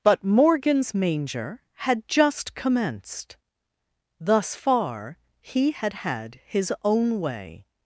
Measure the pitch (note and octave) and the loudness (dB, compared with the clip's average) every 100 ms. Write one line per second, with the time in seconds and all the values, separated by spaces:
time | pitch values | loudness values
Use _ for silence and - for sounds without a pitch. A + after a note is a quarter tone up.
0 | G#3 G3+ G3 G#3+ D#4 D#4+ D4 C#4 B3+ G3 | 6 4 4 6 6 4 2 2 0 0
1 | F#3 D3+ C#3+ B2 A2+ A3+ _ - - A#3+ | 0 0 -4 -6 -8 -10 _ -6 -2 -2
2 | - D4 D4 - - - C4 B3 G3 A2 | 0 2 2 0 -12 -6 -2 0 -2 -6
3 | - - - - _ _ _ _ _ _ | -12 -16 -18 -20 _ _ _ _ _ _
4 | _ _ E3 G#3+ - - - B3 D#3+ A2 | _ _ 0 2 0 -4 0 0 0 -6
5 | A2 E3 _ _ - B3+ C#4 - G#3+ G3+ | -12 -16 _ _ -6 0 0 -2 -6 -4
6 | F3+ A#2+ A2+ - _ G3+ F#3+ G#3+ G#3 A3 | -6 -6 -8 -16 _ -4 -2 -2 0 2
7 | A#3 A3 D#3 A#2 F#2 E2+ - _ | 2 0 -4 -6 -12 -16 -20 _